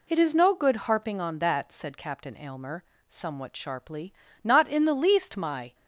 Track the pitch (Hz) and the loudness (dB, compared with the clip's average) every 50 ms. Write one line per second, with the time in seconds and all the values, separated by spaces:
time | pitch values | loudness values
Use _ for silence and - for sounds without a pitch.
0 | _ _ 330 320 339 311 294 320 349 381 381 - 285 269 247 208 - - 220 214 | _ _ 2 2 2 4 4 4 4 4 4 4 2 2 2 2 0 0 0 0
1 | 214 226 208 196 175 170 160 151 165 170 151 143 - _ - - - 147 139 - | _ -4 -6 -4 -4 -6 -4 0 0 0 0 0 -4 _ -14 -12 -12 -12 -12 -10
2 | - 156 139 - - 143 110 - 147 139 135 131 131 131 156 180 _ _ _ _ | -10 -10 -10 -8 -10 -14 -14 -12 -12 -12 -12 -10 -10 -10 -10 -10 _ _ _ _
3 | _ _ - - - 165 147 135 135 - - - - 143 135 127 _ - 156 151 | _ _ -16 -10 -8 -8 -8 -8 -10 -10 -10 -12 -8 -8 -8 -10 _ -12 -10 -10
4 | 165 196 _ _ _ _ _ _ _ 214 247 302 311 247 294 302 311 311 294 262 | -10 -12 _ _ _ _ _ _ _ 4 4 4 4 4 2 2 2 2 2 2
5 | 294 381 415 381 - - - 202 180 151 143 127 123 120 _ _ _ | 4 4 4 4 2 -2 -8 -8 -6 -6 -6 -8 -10 -12 _ _ _